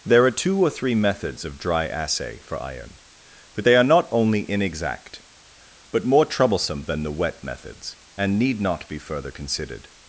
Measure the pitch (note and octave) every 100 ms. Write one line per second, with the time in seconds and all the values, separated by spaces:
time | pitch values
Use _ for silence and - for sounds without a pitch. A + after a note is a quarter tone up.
0 | G2+ A#2+ B2+ A2+ F3+ G3 E3+ - C3 A2+
1 | G2+ F#2+ D#2+ B1+ D#2+ C#2+ F2+ E2 D#2+ B1+
2 | D#2 - A#1+ A1+ - C2+ C2+ B1+ A#1 -
3 | - - - - - - G#2 B2 B2+ E3
4 | E3+ A#2 A2 G#2+ - G2+ G2 D#2 D#2 A1+
5 | - - - - - - - - - A2+
6 | A2+ C#3 D3+ - C3 G2 - D2 C#2 D2+
7 | D2+ D2+ E2+ - C2+ B1 A1+ A1+ - -
8 | - - G2 G2+ C3 A2 G2 E2 - D2+
9 | - D2+ C2+ - C#2+ - C#2+ A1+ - -